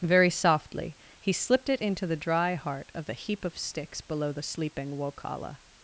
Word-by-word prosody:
Very 180 +1 +8
softly 165 -2 +2 0.2
he 195 - +1
slipped 255 +8 +3
it 265 -3 +2
into 195 -3 0
the 165 -1 0
dry 165 +3 +2
heart 140 -2 -6
of 165 -2 -7
the - - -4
heap 210 -2 -5
of 175 -2 -4
sticks 155 0 -4
below 150 -2 -2
the 145 0 -7
sleeping 150 -3 -4
Wokala. 140 0 -6
165 Hz, 185 wpm, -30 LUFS, 150-185 Hz, 0.2 s, Very